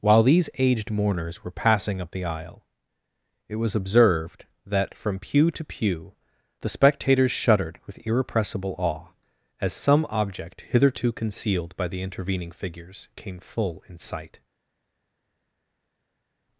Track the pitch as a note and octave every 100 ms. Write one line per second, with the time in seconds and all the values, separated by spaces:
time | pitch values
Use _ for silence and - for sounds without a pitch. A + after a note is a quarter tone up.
0 | G#2 A2 A#2 F3 - - C3 A#2+ G#2 G#2
1 | G#2 F2+ E2+ - F2+ - A#2 G#2+ - F#2+
2 | F2 F#2+ F2 D#2+ E2 G#2 _ _ _ _
3 | _ _ _ _ _ A2 A2+ G#2+ F#2+ A2
4 | A2+ E2 D#2+ - - _ G2 G2 G2 -
5 | G#2+ F#2+ - C#3+ E3 - D#3 - G#2+ E2
6 | E2 _ _ _ _ _ - - C#3 -
7 | - C3 C3 - - G#2 E2+ - - -
8 | - A#2+ C3 A2+ G#2+ G2 F#2+ - F2 D#2
9 | - _ _ _ _ _ F#2+ - - D3
10 | D#3+ A2 G#2 F#2 E2+ - - A#2+ C#3 -
11 | A#2+ - A2 - G#2+ F#2 E2+ - F2+ F#2
12 | F#2 - F2+ F#2 E2+ - F#2 E2+ F2 F#2+
13 | - - G2+ F2+ - - G2+ D#2+ - F2
14 | - D#2+ D#2 - _ _ _ _ _ _
15 | _ _ _ _ _ _ _ _ _ _
16 | _ _ _ _ _